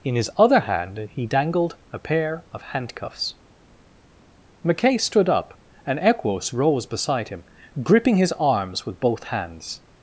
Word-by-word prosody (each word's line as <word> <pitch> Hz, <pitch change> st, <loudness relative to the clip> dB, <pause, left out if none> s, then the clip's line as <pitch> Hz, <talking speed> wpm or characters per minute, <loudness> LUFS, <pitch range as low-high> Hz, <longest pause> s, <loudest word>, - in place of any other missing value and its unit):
In 130 Hz, -3 st, -2 dB
his 115 Hz, -2 st, -1 dB
other 230 Hz, +4 st, +7 dB
hand 100 Hz, -, -5 dB
he 120 Hz, -3 st, -6 dB
dangled 165 Hz, +7 st, 0 dB, 0.2 s
a -, -, -8 dB
pair 160 Hz, +1 st, -2 dB
of -, -, -12 dB
handcuffs. 130 Hz, -4 st, -6 dB, 1.3 s
McKay 230 Hz, +9 st, +3 dB
stood 205 Hz, -4 st, +3 dB
up, -, -, -1 dB, 0.3 s
and 135 Hz, +1 st, -2 dB
Equos 125 Hz, -, +1 dB
rose 135 Hz, -2 st, +1 dB
beside -, -, -2 dB
him, -, -, -13 dB, 0.4 s
gripping 225 Hz, -, +5 dB
his 185 Hz, -2 st, +4 dB
arms 100 Hz, -, -1 dB
with -, -, -9 dB
both 120 Hz, -3 st, 0 dB
hands. 80 Hz, -2 st, -7 dB
150 Hz, 145 wpm, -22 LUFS, 115-185 Hz, 1.3 s, other